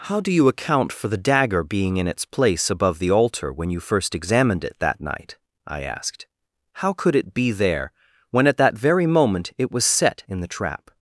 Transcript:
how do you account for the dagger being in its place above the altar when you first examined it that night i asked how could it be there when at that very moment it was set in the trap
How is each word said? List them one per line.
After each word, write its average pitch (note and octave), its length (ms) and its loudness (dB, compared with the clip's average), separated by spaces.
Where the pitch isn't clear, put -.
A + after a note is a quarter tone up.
how G#3 140 -2
do G3 120 0
you D#3+ 160 6
account B2+ 440 0
for - 160 -8
the G#2 100 0
dagger A2 460 2
being F#2 340 0
in F2+ 100 0
its - 180 -4
place A2 440 0
above F2+ 300 0
the F2+ 120 0
altar G#2 420 2
when E2 160 -4
you F2 100 -2
first - 340 -2
examined F#2+ 500 0
it - 160 -8
that D#2+ 200 0
night - 380 -10
i D2 180 -8
asked - 440 -10
how F#3+ 200 -2
could E3+ 220 0
it - 180 0
be B2 180 0
there F2+ 400 0
when B2+ 180 4
at C#3 100 2
that C3 180 2
very E3 320 0
moment B2+ 500 2
it B2+ 140 -4
was B2+ 140 -2
set - 420 0
in F#2 140 -6
the F2 60 -6
trap - 440 -8